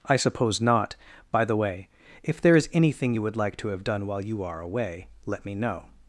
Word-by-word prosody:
"I 140 - +5
suppose 115 -5 +2
not. 115 -2 +3 0.4
By 115 0 +4
the 115 - 0
way, 95 -3 -2 0.4
if 155 0 -3
there 170 -1 +8
is 155 - +5
anything 150 -7 +3
you 110 -2 -1
would 110 +1 -3
like 105 -4 -1
to 110 - -6
have 95 -2 -6
done 100 -2 -2
while 100 -1 -5
you 110 -1 -5
are 85 -2 -8
away, 90 -1 -5 0.2
let - - -6
me 100 - -7
know." 110 0 -4
110 Hz, 225 wpm, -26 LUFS, 100-120 Hz, 0.4 s, there